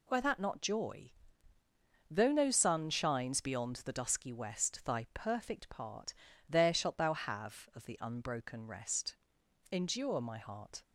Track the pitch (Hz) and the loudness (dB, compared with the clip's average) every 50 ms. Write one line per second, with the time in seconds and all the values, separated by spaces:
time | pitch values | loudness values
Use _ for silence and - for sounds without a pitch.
0 | _ - 254 254 240 285 269 - 196 202 - - - - 202 226 185 104 104 101 | _ 0 -2 2 2 2 0 2 -2 -2 -2 -2 -2 0 0 0 -2 -4 -6 -10
1 | 98 123 - - - - - _ _ - - _ _ _ _ _ _ _ _ _ | -16 -18 -20 -20 -20 -20 -20 _ _ -20 -20 _ _ _ _ _ _ _ _ _
2 | _ _ 156 180 226 269 294 302 190 - - - - 185 165 160 160 156 - - | _ _ 4 6 6 6 8 6 6 6 4 6 6 6 4 4 2 0 0 2
3 | - 156 143 127 127 127 135 - - 139 131 123 120 123 123 - - 131 127 - | 4 4 4 4 2 0 -2 0 0 0 -2 0 -2 -2 -4 -6 -6 -4 -4 -4
4 | 123 - - - - 131 120 117 117 104 101 - - - - - - - 123 117 | 0 0 -2 -2 -2 -8 -8 -6 -6 -8 -2 -2 -2 -2 -2 -4 -2 -2 -2 -2
5 | 117 - _ - - 220 233 233 - - 226 - - - - - 120 107 104 - | -2 -6 _ -4 -2 -2 -2 -2 -2 -6 -8 -8 -10 -14 -10 -10 -8 -8 -8 -10
6 | - - - - - - - - - - 151 165 170 170 170 - - 180 - - | -12 -12 -14 -14 -20 -20 -20 -20 -10 2 6 6 6 6 6 2 0 -2 0 2
7 | 165 156 156 - - - 107 104 107 107 - - - - _ 127 - - 110 - | 2 2 2 0 -2 -4 -4 -4 -6 -10 -10 -14 -18 -16 _ -14 -10 -10 -8 -6
8 | - 113 120 120 120 127 120 117 - - - 113 110 110 110 110 110 - - - | -6 -6 -6 -6 -4 -4 -6 -6 -6 -8 -10 -10 -10 -10 -10 -10 -6 -2 -2 -2
9 | - - - _ _ _ _ _ _ _ _ _ _ - - 180 180 175 - 240 | -2 -4 -10 _ _ _ _ _ _ _ _ _ _ -4 -2 -2 0 0 -2 -2
10 | 277 277 202 139 120 117 113 110 - - 101 104 104 - - - - _ | 0 0 0 0 -2 -2 -6 -8 -8 -10 -10 -10 -10 -12 -14 -16 -16 _